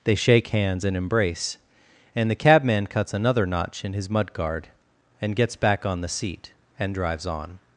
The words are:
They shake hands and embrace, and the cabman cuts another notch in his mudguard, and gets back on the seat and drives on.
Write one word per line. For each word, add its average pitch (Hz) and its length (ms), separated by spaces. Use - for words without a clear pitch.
They 110 120
shake 117 320
hands 95 380
and 98 120
embrace, 92 600
and 113 140
the 107 60
cabman 131 500
cuts - 280
another 110 320
notch 90 380
in 98 100
his 98 160
mudguard, 85 580
and 107 160
gets 117 200
back 104 300
on 90 160
the 87 60
seat - 440
and 98 160
drives 85 320
on. 82 320